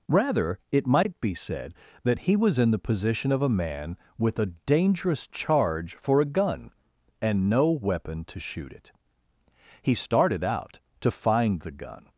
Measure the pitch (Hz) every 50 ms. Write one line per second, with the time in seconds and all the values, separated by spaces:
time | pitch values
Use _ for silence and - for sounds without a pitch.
0 | _ - 139 190 254 285 233 120 82 80 95 - _ _ - 139 - 127 131 156
1 | 196 208 175 _ - 104 87 - - - 92 67 62 - - _ - - _ -
2 | _ 123 120 - - - 202 208 226 214 143 123 120 117 110 101 - - 117 98
3 | 101 113 113 - - 135 139 131 143 135 117 92 85 80 73 71 76 82 90 _
4 | _ _ _ - 110 113 - - 107 95 85 - _ - 147 160 185 196 196 -
5 | - 185 156 - - _ - - - - 156 147 110 85 80 80 85 85 - -
6 | - - 135 143 151 143 143 185 202 180 98 - 117 - _ _ _ _ _ _
7 | _ _ _ _ 110 110 104 98 95 101 110 127 151 165 165 139 101 98 92 82
8 | _ - 80 80 82 - - 95 - - - 90 71 65 - - _ - _ _
9 | _ _ _ _ _ _ _ _ _ _ _ _ _ - - _ _ 135 123 -
10 | - - 117 123 170 180 110 82 87 101 117 - - - - - _ _ _ _
11 | - 120 - - - 113 107 117 117 110 98 80 - 82 71 69 69 60 53 53
12 | - _ _